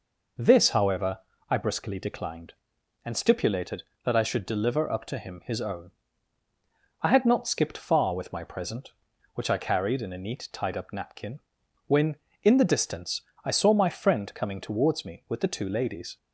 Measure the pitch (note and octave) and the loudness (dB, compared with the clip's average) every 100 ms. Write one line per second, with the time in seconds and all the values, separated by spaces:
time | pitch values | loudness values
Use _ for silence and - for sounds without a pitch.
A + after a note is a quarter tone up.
0 | _ _ _ - A#2+ B3+ - A2 G2+ F#2 | _ _ _ 0 8 8 8 4 2 2
1 | F#2+ F#2+ _ _ _ B2+ A2 - - G2 | 0 -2 _ _ _ 0 0 -4 -6 -6
2 | G2+ - E2+ E2 E2 _ _ _ _ _ | -6 -6 -8 -8 -16 _ _ _ _ _
3 | - A#2+ - A3+ B2+ F#2+ F2+ F#2+ _ _ | -8 -2 2 2 2 0 -4 -10 _ _
4 | - A2+ A2 A#2 G2 A2 A2+ C#3 D#3 A2+ | 0 0 0 -4 -2 -2 0 0 -2 -6
5 | - B2+ G2+ F2+ - A2+ G#2+ F2+ F2+ _ | -6 -10 -10 -12 -8 -6 -4 -8 -12 _
6 | _ _ _ _ _ _ _ _ _ _ | _ _ _ _ _ _ _ _ _ _
7 | D#3+ B3+ A#3 A#3+ - - D3+ - - D#3 | 2 4 4 0 -2 -2 -2 -4 0 2
8 | G#2+ F2+ - E2+ E2 - F2 A#2 - _ | 2 -2 -4 -10 -8 -8 -6 -8 -10 _
9 | _ _ _ - - G2 - F#2+ G2 C3 | _ _ _ -6 -2 -2 0 0 0 -2
10 | G2 F#2 G2 B2+ - - G2 F#2 - G2+ | -4 -8 -8 -8 -10 -6 -4 -4 -8 -10
11 | F#2 - G#2+ C#3+ _ _ _ _ _ C#3+ | -10 -10 -12 -12 _ _ _ _ _ 2
12 | D#3 D3 _ _ G#3 C4 B3 B2+ - F2+ | 2 -2 _ _ 4 6 4 2 0 -6
13 | F2 - _ _ C3+ - G3+ G#3 F3+ - | -8 -10 _ _ -4 2 4 4 2 2
14 | G3+ C3 G2+ - G#2 G2 - G#2+ D3 - | 0 0 -4 -6 -6 -6 -6 0 0 0
15 | F#2+ G#2 _ A#2 F#3 - F#2+ G#2+ B2 E2 | -10 -14 _ -4 -4 -4 -4 -2 -4 -6
16 | - - _ | -12 -16 _